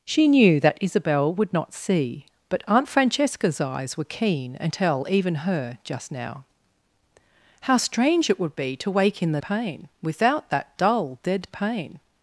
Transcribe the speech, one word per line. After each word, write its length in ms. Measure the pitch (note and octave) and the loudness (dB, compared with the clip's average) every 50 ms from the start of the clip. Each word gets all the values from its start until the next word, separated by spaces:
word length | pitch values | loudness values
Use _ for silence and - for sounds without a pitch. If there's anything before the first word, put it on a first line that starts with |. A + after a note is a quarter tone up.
| _ | _
She 220 | - - D#4 D#4 | -2 2 4 4
knew 320 | D4 C#4 C4+ A3+ F#3 D#3+ D3 | 6 8 8 8 8 6 6
that 180 | D3 D3+ - - | 4 2 2 2
Isabel 520 | - F3+ - - - E3+ D3 C#3+ C#3+ D3+ F3+ | -6 -2 -2 -2 0 2 2 2 2 0 0
would 200 | F3+ A3 F#3 - | -2 -2 0 0
not 200 | E3 - _ - | -4 -4 _ -12
see, 520 | - - - F#3+ E3+ C#3 A#2+ B2+ C#3+ - _ _ _ _ _ | -10 -2 0 0 0 0 -2 -6 -12 -16 _ _ _ _ _
but 140 | F#3 - - | -6 -4 0
Aunt 200 | - G3+ B3 D4 | 2 2 2 2
Francesca's 720 | - - C#4 C4 B3 - - C#4+ C4 - - - F#3 D3 - | 2 0 2 2 2 2 0 -2 -2 -2 -2 -2 -2 0 -2
eyes 360 | D#3 C3+ C3 C3+ C3+ B2+ - | -4 -4 -4 -6 -8 -8 -6
were 60 | - D3 | -8 -8
keen 520 | _ - - A3+ G#3+ E3+ C#3 B2+ B2 B2+ | _ -6 -2 0 0 0 -2 -4 -8 -10
and 160 | - - E3 | -6 -6 -6
tell 340 | - - G3 F3 C#3+ C3 C3+ - | -2 0 0 0 0 0 -2 0
even 280 | F#3+ G3 F3+ F#3 E3+ | 0 0 2 0 -2
her 420 | C#3 D3+ G3 F#3 D#3 B2+ A#2+ B2+ - _ | -2 -2 -2 -2 -2 -4 -6 -10 -14 _
just 260 | - D3 A#2+ - - | -10 -10 -8 -8 -10
now. 340 | D3 B2+ A#2+ B2 A#2+ C3+ C#3 _ _ _ _ _ _ _ _ _ _ _ _ _ _ _ _ _ _ _ _ _ _ _ | -10 -8 -8 -8 -10 -12 -16 _ _ _ _ _ _ _ _ _ _ _ _ _ _ _ _ _ _ _ _ _ _ _
How 160 | - - C4 A#3 | 0 2 2 2
strange 520 | - - - A3+ B3 D4 E4+ E4+ D#4 - | 2 -2 0 2 2 4 4 2 2 0
it 100 | G3+ - | 0 0
would 160 | F#3 D3+ _ | -2 -6 _
be 200 | - C#3 C3 C3 - | -6 -6 -6 -6 -4
to 120 | - G#3 | -6 -2
wake 320 | F#3 G3 G3 G#3 G3 - | 0 2 2 2 2 0
in 100 | F3+ E3 | -2 -2
the 80 | D3+ D3 | -2 -2
pain, 480 | - - G3+ A3 B3 G3 C#3 - - - _ _ | -4 -4 -4 -4 -4 -6 -8 -10 -16 -20 _ _
without 480 | - D#3+ D#3 - A3 A#3+ D4 D#4 - _ | -8 -8 -2 0 2 2 2 0 -4 _
that 280 | - C#3+ - _ _ - | -4 -4 -4 _ _ 0
dull, 400 | F3+ G3+ A#3 A#3 E3+ C3 C3 - | 2 2 2 0 -2 -6 -8 -6
dead 240 | - F3+ F#3+ G3 F3+ _ | -4 -4 -4 -4 -6 _
pain! 480 | - - G3+ G#3+ A#3+ G3 D3 - - - _ _ _ _ | -8 -6 -6 -4 -4 -6 -8 -10 -14 -20 _ _ _ _